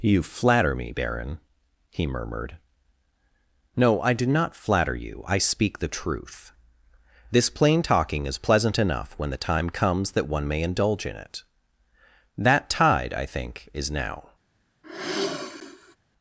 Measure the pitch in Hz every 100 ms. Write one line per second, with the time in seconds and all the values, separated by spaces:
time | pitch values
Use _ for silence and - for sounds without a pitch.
0 | 110 98 80 - 123 120 80 64 58 62
1 | 58 58 64 78 _ _ _ _ _ -
2 | 78 64 57 55 58 - _ _ _ _
3 | _ _ _ _ _ _ _ - 123 104
4 | 120 117 123 147 170 - - 95 73 60
5 | 55 52 62 98 - - 104 - 85 -
6 | 90 69 - - - _ _ _ _ _
7 | _ _ - 120 120 - 151 160 - 98
8 | 78 76 71 - - 107 110 110 98 64
9 | - - 73 65 - 80 85 - 101 90
10 | 98 - 73 73 73 76 85 90 101 101
11 | - 52 - - _ _ _ _ _ _
12 | _ _ _ - 107 143 - - 160 82
13 | 62 - 67 - 62 - - 73 71 76
14 | - - - _ _ _ _ _ - -
15 | 370 - 196 - - - - - - _
16 | _ _